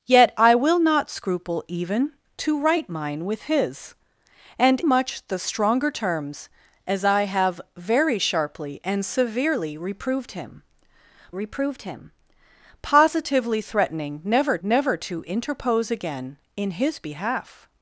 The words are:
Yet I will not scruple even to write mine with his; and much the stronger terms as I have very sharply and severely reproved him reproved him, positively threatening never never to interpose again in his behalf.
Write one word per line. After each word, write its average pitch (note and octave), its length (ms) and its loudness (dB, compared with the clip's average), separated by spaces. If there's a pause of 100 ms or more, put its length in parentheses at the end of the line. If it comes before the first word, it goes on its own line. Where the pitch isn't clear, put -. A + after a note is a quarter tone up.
Yet B3 320 8
I A#3 180 8
will D4+ 240 4
not D#4 300 2
scruple F3 580 -4
even F3+ 460 -2 (240)
to D4+ 220 -2
write D#4 300 0
mine D3+ 360 -6
with G#3 180 -4
his; G#3 500 -2 (640)
and C4 260 4
much C4 440 0
the F#3 120 -4
stronger A#3+ 520 0
terms D#3 580 -6 (380)
as G3 180 -2
I G3+ 180 4
have F#3+ 380 0 (160)
very A#3 420 0
sharply D3 640 -4
and G3 220 -2
severely A#3 720 -2
reproved G3+ 560 -4
him C#3+ 300 -12 (680)
reproved A#3 520 -6
him, D3+ 280 -14 (720)
positively C4 760 4
threatening D#3 640 -2
never A#3 380 2
never A#3 340 2
to E3+ 260 -8
interpose A#3 680 -2
again D3 460 -6 (200)
in G3+ 140 -2
his B3+ 280 -2
behalf. F#3 680 -8 (120)